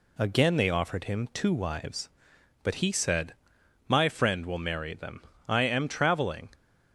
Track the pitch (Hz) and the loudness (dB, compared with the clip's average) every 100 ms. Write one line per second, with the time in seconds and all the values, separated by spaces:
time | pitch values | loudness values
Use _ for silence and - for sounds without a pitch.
0 | _ - 107 101 156 170 95 87 87 95 | _ -2 0 4 4 4 4 2 0 -4
1 | - 101 120 - 202 151 87 78 - - | -4 -4 -4 -2 0 0 -2 -6 -8 -10
2 | - _ _ - _ _ - - 190 - | -12 _ _ -20 _ _ -4 0 -2 0
3 | - 85 82 - _ _ _ _ - 127 | 0 0 -2 -12 _ _ _ _ 2 2
4 | 160 - 113 92 85 87 85 80 78 - | 2 2 2 2 -4 -4 -4 -4 -6 -10
5 | - - - _ - 113 127 123 147 - | -12 -14 -18 _ -2 0 2 0 -2 0
6 | 151 170 110 78 - - _ _ _ | 0 2 -2 -4 -12 -20 _ _ _